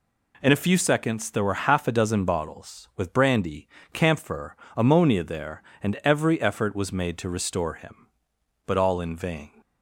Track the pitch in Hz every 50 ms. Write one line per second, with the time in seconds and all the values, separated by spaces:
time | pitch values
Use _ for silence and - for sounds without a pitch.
0 | _ _ _ _ _ _ _ - - 135 143 - - 175 185 180 - - 131 117
1 | - 120 113 107 - - - 110 101 98 95 - - - 143 143 - - 117 113
2 | 110 107 113 104 92 90 87 80 78 80 78 - - - - - - _ _ -
3 | 98 87 _ 127 135 135 127 110 90 82 73 76 - _ - - - _ _ -
4 | 165 160 156 - - - - 71 73 - - _ - - - - 113 127 151 175
5 | 175 147 113 90 80 - 85 78 76 76 78 - _ - - _ - 101 104 -
6 | - 143 147 147 151 160 165 - - 101 - - 113 104 101 98 101 - 98 92
7 | 90 87 85 - - 92 87 85 - - - 98 85 80 73 - - - - _
8 | _ _ _ _ _ _ _ _ _ _ _ _ _ - 98 95 95 95 90 90
9 | 87 85 82 85 - 90 85 73 71 - _ - _ _ _ _